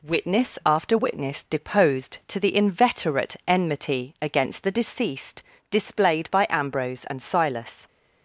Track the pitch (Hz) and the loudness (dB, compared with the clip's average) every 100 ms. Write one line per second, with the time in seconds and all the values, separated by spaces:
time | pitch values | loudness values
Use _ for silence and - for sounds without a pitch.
0 | 151 165 170 202 247 - 156 156 - 226 | -2 -2 2 2 2 0 2 2 2 0
1 | - - 135 143 - 151 - 208 165 131 | 0 -2 -4 -4 -4 -6 0 4 4 2
2 | - - - 196 196 202 208 175 240 - | -6 -12 -6 -2 2 2 2 4 2 4
3 | - 135 - - - 185 170 147 - 131 | 0 0 -2 -6 0 2 2 -2 -2 -4
4 | 127 _ 151 143 131 - 196 208 233 - | -4 _ -2 0 0 -2 -2 0 -2 -2
5 | 214 135 - - _ _ _ 190 - - | -2 -4 -8 -10 _ _ _ -2 0 2
6 | 190 160 160 190 202 160 143 135 127 127 | 2 2 0 0 2 0 -2 -2 -4 -6
7 | - 135 - 180 160 120 117 - - _ | -8 -4 0 2 0 -2 -6 -8 -10 _
8 | _ _ | _ _